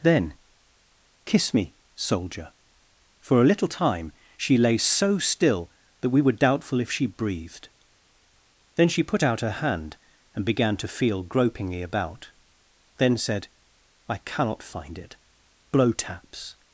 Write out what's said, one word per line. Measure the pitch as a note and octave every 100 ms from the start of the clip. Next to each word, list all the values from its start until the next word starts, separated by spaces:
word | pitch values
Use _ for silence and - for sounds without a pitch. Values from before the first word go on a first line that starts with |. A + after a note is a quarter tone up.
Then, | E3 D#3+ E2 - _ _ _ _ _ _ _ _
"Kiss | - G#3 -
me, | A#2+ E2+ _ _
Soldier." | - - G2 F2 E2+ D#2+ _ _ _ _ _ _ _
For | - B2+
a |
little | B2+ G3+ F#3
time, | - E3 F2 E2 _ _
she | - - B2+
lay | A#2+ A2+
so | - - G3+ G3+
still | - - D#3+ F#2+ E2+ _ _ _
that | B2+
we | C3+
were | C#3
doubtful | A2 C3 C#3 - B2+
if | A#2
she | -
breathed. | B2 - A2 F2 D#2+ - - _ _ _ _ _ _ _ _ _ _
Then | - E3+
she | -
put | D#3+ G#3
out | C#3 A2+
her | A2+
hand | - D3+ F2+ D#2 - _ _ _
and | -
began | G2+ G#2+ A2+ G2+
to | -
feel | - B2 F#2+
gropingly | F2+ B2+ B2 - F#2+ F2+
about; | F2 G#2 E2 G2+ - _ _ _ _ _ _ -
then | B2+ A#2+
said, | - G#2 - _ _ _ _ _ -
"I | A2
cannot | - - A#2+ -
find | - F#2 D2+ E2
it; | - - _ _ _ _ _
blow | C#3 B2
'taps. | A2 - F2+ _ - - - _